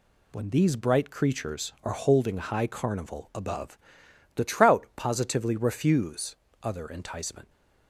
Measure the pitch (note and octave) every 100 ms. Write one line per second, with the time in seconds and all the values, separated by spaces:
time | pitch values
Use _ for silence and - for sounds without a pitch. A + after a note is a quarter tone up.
0 | _ _ _ G#2+ G2+ C3 F#3 B2 B2 C3
1 | C#3+ - C#3+ C3 D#2 D2+ - _ G#2+ -
2 | - C3+ A#2 F#2+ - A2 A#2+ - A#2 G2+
3 | D#2+ D2 - - F2+ D#2+ C2+ - _ -
4 | - _ _ - A#2 - A3+ B2+ - -
5 | B2 A#2+ B2 B2+ A#2 A2 A#2 - D#3 D#3
6 | F2 D2 - - _ _ A2+ F#2 D#2 F2
7 | - E2+ E2 - - _ _ _